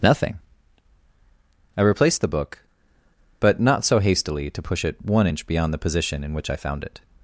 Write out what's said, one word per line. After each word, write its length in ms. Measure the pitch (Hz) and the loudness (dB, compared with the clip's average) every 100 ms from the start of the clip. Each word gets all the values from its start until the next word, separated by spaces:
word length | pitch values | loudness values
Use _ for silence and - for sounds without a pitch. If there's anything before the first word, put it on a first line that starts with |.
Nothing. 380 | 104 147 - - _ _ _ _ _ _ _ _ _ _ _ _ _ - | 4 4 0 -6 _ _ _ _ _ _ _ _ _ _ _ _ _ 2
I 40 | |
replaced 400 | 104 101 151 - | 2 4 2 2
the 60 | 82 | -2
book, 320 | 76 71 - _ _ _ _ _ _ _ _ | -2 -6 -12 _ _ _ _ _ _ _ _
but 200 | 104 101 | 2 4
not 260 | 120 139 | 2 2
so 140 | - 113 | 2 2
hastily 500 | 98 92 - 73 73 | 4 0 -2 -4 -6
to 120 | - | -8
push 220 | - 90 | -6 -4
it 140 | 82 - | -4 -6
one 260 | - 107 95 | -2 2 2
inch 200 | 78 - | 0 -2
beyond 260 | 82 80 | -2 0
the 60 | 78 | -2
position 460 | 87 82 - 73 | -2 -2 -2 -6
in 100 | 73 | -6
which 160 | 78 - | -6 -6
I 60 | 69 | -6
found 280 | - 71 | -6 -6
it. 160 | - - _ _ | -8 -14 _ _